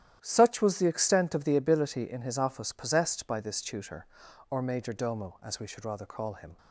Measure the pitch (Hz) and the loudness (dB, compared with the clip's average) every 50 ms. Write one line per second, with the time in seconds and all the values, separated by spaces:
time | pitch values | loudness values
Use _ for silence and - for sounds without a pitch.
0 | _ _ _ _ - - - - 233 240 - - 220 202 180 - 185 170 160 - | _ _ _ _ -10 0 6 8 8 8 6 2 2 2 4 4 2 2 2 2
1 | - - 196 185 180 160 - 151 143 156 143 143 131 156 160 156 147 139 - 131 | 2 4 4 4 4 2 -2 -2 2 4 2 4 6 4 4 4 4 -2 -2 -6
2 | 117 - 120 123 120 131 113 135 131 131 - - 107 - - - - 120 151 160 | -6 -6 -8 -8 -6 -6 -2 0 0 -2 -2 -6 -10 -10 -10 -8 -4 0 2 2
3 | 170 - - - - - 117 107 104 110 101 - - - - 104 95 - - - | 2 0 -4 -8 -6 -4 -4 -4 -4 -6 -8 -8 -8 -6 -8 -8 -8 -8 -12 -14
4 | - _ _ - - - - - - _ 139 131 127 127 127 127 113 123 113 - | -14 _ _ -20 -20 -20 -20 -20 -12 _ -6 -4 -2 -2 -4 -4 -4 -6 -4 -4
5 | 127 117 117 110 101 92 - - - 110 - - 110 101 - - - 113 104 101 | -2 -4 -2 -4 -6 -10 -12 -14 -12 -12 -10 -10 -10 -12 -12 -8 -6 -6 -6 -6
6 | 101 _ - - 110 110 98 - - 78 82 _ _ _ | -8 _ -8 -6 -6 -6 -6 -10 -16 -18 -18 _ _ _